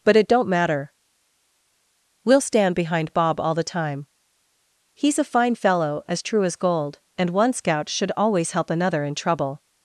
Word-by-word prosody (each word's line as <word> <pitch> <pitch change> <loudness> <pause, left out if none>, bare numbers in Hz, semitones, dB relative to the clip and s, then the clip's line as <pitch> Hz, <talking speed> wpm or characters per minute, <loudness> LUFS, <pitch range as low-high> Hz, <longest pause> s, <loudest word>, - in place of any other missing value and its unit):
But 210 -1 +6
it 215 -2 +6
don't 240 +2 +4
matter; 165 -6 0 1.3
we'll 265 +4 +6
stand 205 -8 +2
behind 170 -2 -2
Bob 165 -3 +1
all 160 +1 -1
the 165 - 0
time. 150 -4 -5 0.9
He's 295 +1 +1
a 300 - +2
fine 240 -1 +2
fellow, 175 -8 0
as 175 -1 -3
true 215 -4 0
as 175 -3 -2
gold; 160 -6 -2 0.2
and 180 -1 0
one 215 +7 +3
scout 165 -10 -2
should 200 0 -1
always 195 -5 +1
help 165 -1 -2
another 165 -3 0
in 145 0 -5
trouble." 150 -4 -3
175 Hz, 170 wpm, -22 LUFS, 160-210 Hz, 1.3 s, But